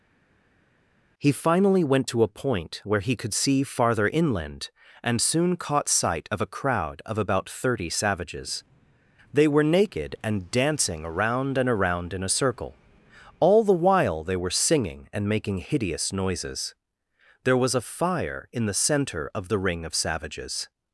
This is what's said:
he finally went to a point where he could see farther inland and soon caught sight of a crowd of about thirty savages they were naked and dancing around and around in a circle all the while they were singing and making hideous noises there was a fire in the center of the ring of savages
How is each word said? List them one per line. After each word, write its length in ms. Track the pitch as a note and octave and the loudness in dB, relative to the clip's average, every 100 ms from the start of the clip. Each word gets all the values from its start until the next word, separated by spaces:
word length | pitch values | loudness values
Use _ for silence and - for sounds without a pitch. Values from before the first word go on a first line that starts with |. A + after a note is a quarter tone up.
| _ _ _ _ _ _ _ _ _ _ _ _ | _ _ _ _ _ _ _ _ _ _ _ _
he 140 | D3 | 2
finally 500 | - D#3+ F3 G3 F#3+ | 2 2 4 4 4
went 260 | D3+ C3+ - | 4 2 2
to 160 | A#2 | 2
a 120 | G#2+ | 2
point 480 | - C#3 G#2 D#2+ - | 0 -2 -2 -4 -12
where 180 | G2+ G#2 | -2 -2
he 140 | G2 | 0
could 180 | A#2+ A2 | -4 -4
see 300 | - - C3+ | -2 0 0
farther 440 | C#3 - A#2 A2+ G#2 | 0 0 2 2 2
inland 640 | D#3 E3 G2+ D2+ C#2+ - _ - - | 2 0 0 -4 -10 -14 _ -20 -8
and 180 | A#2 A#2 | -2 0
soon 360 | - D#3+ F3 F3 | 0 2 2 0
caught 320 | - D3 - | -2 -2 0
sight 400 | - A2 E2 - | 0 0 -2 -4
of 100 | - | -4
a 100 | G#2+ | -4
crowd 500 | - C#3 A2+ D#2 C#2+ | -2 -2 0 -2 -8
of 120 | - G#2 | -6 -2
about 320 | G2+ F#2+ - | 2 0 -2
thirty 400 | - B2+ A#2+ - | -4 -2 -2 -4
savages 760 | - G#2+ F#2 E2+ C2+ B1+ - _ _ _ _ _ _ _ | -2 0 -2 -6 -10 -10 -12 _ _ _ _ _ _ _
they 140 | D3 D3+ | 4 4
were 160 | D3 | 6
naked 520 | D3+ F3 G#3+ - C#2+ - | 4 4 2 -2 -8 -6
and 280 | A2 G#2 F2 | -4 -4 0
dancing 520 | B2 C#3 D3+ - E2 | 0 0 0 -2 -4
around 540 | D#2+ E2 G#2+ B2 C3+ C3 | -4 -2 0 0 -2 0
and 100 | B2+ | 0
around 460 | A2 F#2 F2 F2 | 2 2 0 -2
in 100 | F#2 | -4
a 60 | F#2+ | -2
circle 460 | - C3+ - C2+ - _ _ _ - - _ | 0 0 -2 -10 -12 _ _ _ -20 -20 _
all 240 | E3 G#3+ | 6 6
the 180 | G#3 F3+ | 6 4
while 420 | F3+ F#3+ B2 D#2+ | 4 4 2 0
they 140 | D#2+ F#2 | -2 -2
were 200 | F2+ - | 0 0
singing 520 | - D#3 F#2+ C#2 C2+ | 2 2 0 -6 -8
and 160 | G#2 G2+ | -4 0
making 320 | G#2+ A2 F#2+ | 0 -2 -4
hideous 540 | - D3 F#2+ D2+ - | -2 -2 0 -2 -4
noises 640 | F#2+ F#2+ E2+ C#2 B1+ - _ _ _ _ _ _ _ | -2 -2 -2 -6 -8 -10 _ _ _ _ _ _ _
there 140 | B2+ B2+ | 2 4
was 160 | B2+ | 4
a 80 | B2 | 0
fire 680 | - - E3+ E3+ E2 C2+ - | -4 -4 -2 0 -4 -6 -8
in 140 | B2 G#2+ | -4 -2
the 60 | |
center 580 | F#2+ - D3 C#3 E2 C#2+ | 0 0 0 0 -4 -6
of 140 | - F#2 | -8 -4
the 120 | G#2+ | -2
ring 260 | F#2+ E2+ | 0 -2
of 100 | D#2+ | -6
savages 720 | - F2+ D#2+ D#2 - C2+ - - _ _ | -4 -4 -4 -6 -12 -10 -10 -10 _ _